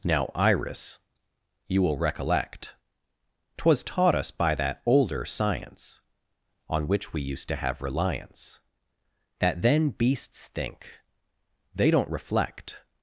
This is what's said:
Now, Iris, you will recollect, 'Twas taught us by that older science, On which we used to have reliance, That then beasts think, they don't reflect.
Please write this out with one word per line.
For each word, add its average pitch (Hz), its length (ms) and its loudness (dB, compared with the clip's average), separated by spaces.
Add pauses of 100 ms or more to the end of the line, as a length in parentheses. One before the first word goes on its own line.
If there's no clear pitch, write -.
Now, 76 300 0
Iris, - 640 0 (680)
you 95 140 2
will 78 160 2
recollect, 76 760 -2 (800)
'Twas - 260 4
taught 180 320 2
us - 160 -2
by 80 240 0
that 69 300 -4
older 101 400 2
science, - 760 -2 (680)
On 78 200 0
which 98 260 -2
we 80 80 -2
used 67 280 -4
to 78 80 0
have 64 240 -4
reliance, 69 800 -2 (800)
That 90 240 0
then 143 300 2
beasts - 580 0
think, - 520 -10 (760)
they 110 160 2
don't 143 200 2
reflect. - 720 -4 (200)